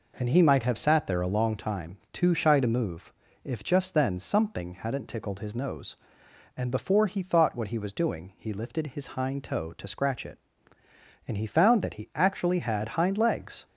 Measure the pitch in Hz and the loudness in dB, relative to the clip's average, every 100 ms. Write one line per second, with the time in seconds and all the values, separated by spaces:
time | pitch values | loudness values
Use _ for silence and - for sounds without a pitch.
0 | _ - 120 160 160 139 120 120 - 156 | _ -6 2 6 6 6 2 0 2 2
1 | - 90 90 104 113 107 - 98 80 98 | 2 0 2 2 0 0 -4 -4 -6 -12
2 | _ - 180 170 160 143 123 120 107 82 | _ 0 2 4 4 4 4 2 0 -4
3 | - _ _ _ - 120 - 180 180 156 | -12 _ _ _ -8 -6 0 0 2 2
4 | 123 90 - 208 220 92 87 90 113 135 | 2 0 0 0 0 -2 -6 -6 -4 -4
5 | - 113 104 95 104 117 131 78 - - | -6 -6 -6 -6 -6 -4 -4 -6 -10 -16
6 | _ _ _ - - - 123 120 - 202 | _ _ _ -20 -16 -6 -2 -2 0 2
7 | 214 202 180 170 156 117 104 113 101 - | 2 -2 2 4 4 0 -4 -4 -4 -2
8 | 170 85 92 _ 113 101 117 - 151 - | -2 -2 -8 _ -8 -6 -6 -6 -6 -8
9 | - - 131 139 - 123 82 - - - | -8 -4 -4 -4 -4 -4 -4 -8 -12 -2
10 | 139 127 - - _ _ _ _ _ _ | -2 -2 -10 -16 _ _ _ _ _ _
11 | - _ - 104 107 - 202 240 90 - | -20 _ -6 -4 0 4 6 4 0 -6
12 | - - 185 - 175 180 123 107 107 - | -12 0 0 0 -2 0 0 -2 -2 0
13 | 180 196 226 104 82 - - | 0 2 0 0 -6 -16 -16